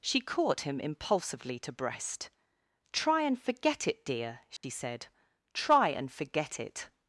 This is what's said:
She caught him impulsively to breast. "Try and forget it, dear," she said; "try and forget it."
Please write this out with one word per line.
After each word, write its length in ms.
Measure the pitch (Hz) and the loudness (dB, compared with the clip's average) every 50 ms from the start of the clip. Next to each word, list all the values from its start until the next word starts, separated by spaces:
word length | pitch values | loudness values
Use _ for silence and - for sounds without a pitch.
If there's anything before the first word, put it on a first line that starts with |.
She 180 | - - - 262 | -2 0 0 0
caught 420 | 262 - - - 330 220 143 - | 0 0 0 2 2 2 2 2
him 180 | - 147 139 131 | 0 -4 -4 -2
impulsively 800 | - 147 151 _ - - 208 180 - - - 127 - 127 127 117 | -2 -4 -4 _ 2 2 2 2 2 -4 -8 -8 -8 -8 -8 -6
to 120 | - - | -8 -10
breast. 580 | 127 - 131 120 - - - - - - - - _ _ _ _ _ _ _ _ _ _ _ _ | -6 -4 -4 -4 -2 -4 -8 -8 -8 -10 -12 -14 _ _ _ _ _ _ _ _ _ _ _ _
"Try 300 | - - - 311 311 320 | -4 0 2 4 4 4
and 180 | 302 285 262 240 | 4 2 0 2
forget 460 | - - 240 - - 208 196 - - | 0 -2 -2 2 2 0 0 2 -2
it, 180 | 180 - _ _ | -2 -2 _ _
dear," 360 | - 131 117 117 117 117 120 - _ | -4 -2 -2 -4 -6 -8 -12 -18 _
she 200 | - - - 131 | -16 -12 -10 -10
said; 380 | - - - 123 120 117 - - _ _ _ _ _ _ _ _ _ | -8 -6 -6 -6 -6 -8 -12 -16 _ _ _ _ _ _ _ _ _
"try 360 | - - - 302 277 233 165 | -4 6 8 8 8 8 6
and 220 | - - 135 135 | 2 0 -6 -6
forget 480 | - - 147 139 - 151 151 - - - | -6 -8 -8 -2 -2 -2 -2 -2 -6 -8
it." 300 | 113 101 _ - - - _ _ _ | -8 -8 _ -12 -12 -12 _ _ _